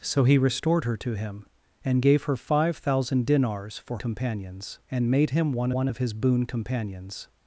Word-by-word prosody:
So 140 - +2
he 140 +3 +7
restored 135 +6 +2
her 120 -1 -1
to 120 +3 -5
him 105 -1 -7 0.4
and 130 -1 +2
gave 140 +2 +5
her 140 - -1
five 155 +5 +1
thousand 130 -2 0
dinars 110 -7 0
for 120 -3 -7
companions 105 -5 -6
and 125 -2 0
made 140 +1 +3
him 155 -1 +1
one 125 +1 -1
one 130 +1 0
of 125 -4 -3
his 125 -3 -2
boon 125 +3 +1
companions. 105 -6 -6
125 Hz, 185 wpm, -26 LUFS, 110-135 Hz, 0.4 s, he